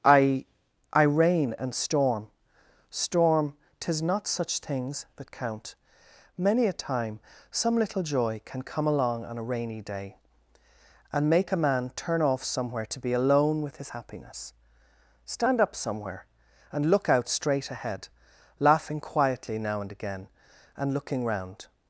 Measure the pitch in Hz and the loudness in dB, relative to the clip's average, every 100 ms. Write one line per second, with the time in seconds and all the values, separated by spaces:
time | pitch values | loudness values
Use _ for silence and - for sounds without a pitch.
0 | 139 143 139 135 - _ _ _ _ 156 | 8 8 6 2 -6 _ _ _ _ 4
1 | 147 147 165 180 131 113 127 - - 151 | 4 6 4 4 0 -2 -6 -4 -2 2
2 | 135 110 110 _ _ _ _ _ _ - | 2 0 -6 _ _ _ _ _ _ -8
3 | - 175 165 160 147 143 _ _ - 156 | -2 2 4 4 0 -6 _ _ -4 -2
4 | 165 202 - - 170 - - 135 127 147 | 0 -2 -4 -4 -4 -6 -4 -4 -4 -8
5 | - - 131 - 120 107 - - _ _ | -12 -16 -16 -6 -6 -6 -12 -20 _ _
6 | - - _ - 185 233 220 - - 127 | -20 -20 _ -2 0 2 0 -2 -4 -2
7 | 113 110 - - - - 233 233 214 196 | -2 -8 -16 -20 -10 -4 0 2 0 -2
8 | 160 139 117 110 - 131 - - 151 147 | 0 0 0 -2 -8 -10 -6 -2 2 2
9 | 123 117 113 117 113 120 117 110 104 98 | 2 0 -6 -8 -4 -4 -4 -6 -8 -8
10 | 98 - _ _ _ _ _ _ _ _ | -8 -14 _ _ _ _ _ _ _ _
11 | _ 147 151 165 190 175 151 131 127 - | _ 0 4 4 2 0 2 0 -2 -8
12 | - 165 147 131 - - 123 120 110 131 | -4 2 2 0 -4 -4 -4 -6 -8 -6
13 | 123 123 131 143 147 156 147 - 143 120 | -2 2 4 4 4 0 -4 -10 -12 -12
14 | - 98 - - - _ _ _ _ _ | -12 -14 -14 -14 -16 _ _ _ _ _
15 | _ _ - - 247 254 208 - 117 107 | _ _ -16 -2 0 4 2 0 -6 -6
16 | 101 92 - _ _ _ _ 147 151 196 | -8 -10 -16 _ _ _ _ -2 2 2
17 | - 131 117 - 151 139 - 127 120 98 | 4 2 2 -4 0 -2 -4 -8 -6 -8
18 | - _ _ _ _ _ 147 156 - 151 | -12 _ _ _ _ _ 4 4 2 -8
19 | - 156 135 123 - 110 107 104 101 101 | -4 0 0 0 -6 -4 -2 -4 -6 -8
20 | 104 95 98 _ _ - - - 139 139 | -8 -8 -12 _ _ -20 -20 -4 -2 -2
21 | - 131 120 104 92 95 - _ | -4 -2 0 -2 -4 -12 -20 _